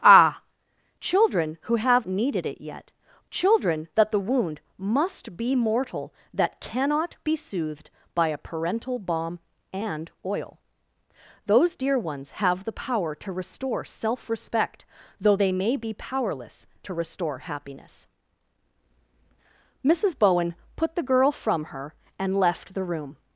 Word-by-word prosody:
Ah! - - +11 0.6
children 345 - +3
who 235 - +1
have 245 +1 +4
needed 210 +9 0
it - - -6
yet, - - -11 0.4
children 175 - +3
that 215 -1 +5
the 210 - +3
wound 200 - 0 0.2
must 225 - -1
be 245 +3 0
mortal 240 +1 0 0.2
that - - 0
cannot 295 +6 0
be 310 0 +2
soothed 160 - -5 0.2
by 165 -2 +3
a 150 - -2
parental 205 - -3
balm 170 -2 -3 0.3
and 190 -5 -4
oil. 200 +2 -4 0.9
Those 350 +1 +5
dear 270 +1 +1
ones 145 - -4
have 185 -1 +1
the 225 - -4
power 190 -12 -2
to 190 +5 -8
restore 190 +8 -4
self 230 +2 -2
respect 225 0 -1 0.3
though 205 -1 +5
they 195 -2 +3
may 195 +7 +1
be 225 -4 -4
powerless 205 - -4 0.2
to 190 - -7
restore 165 -4 -3
happiness. 145 -3 -7 1.8
Missus 335 +5 +4
Bowen 175 -7 +4 0.2
put 325 0 -1
the 345 - 0
girl 260 +2 +5
from 215 - -1
her 145 -1 -10 0.2
and 195 0 0
left 185 +1 +1
the 190 - -1
room. 155 -6 -5
200 Hz, 135 wpm, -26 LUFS, 170-255 Hz, 1.8 s, Ah